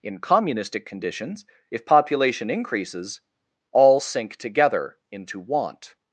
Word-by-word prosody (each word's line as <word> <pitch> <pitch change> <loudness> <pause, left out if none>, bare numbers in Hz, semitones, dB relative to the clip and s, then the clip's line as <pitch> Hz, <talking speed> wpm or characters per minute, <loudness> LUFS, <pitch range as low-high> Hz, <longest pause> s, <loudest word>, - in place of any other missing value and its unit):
In 100 -2 -10
communistic - - 0
conditions 200 - -9 0.3
if 115 0 -8
population 145 - +3
increases, 100 - -6 0.5
all 135 +1 +7
sink 135 -5 -6
together 140 +5 0
into 95 -1 -12
want. 90 - -6
130 Hz, 110 wpm, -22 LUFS, 100-145 Hz, 0.5 s, all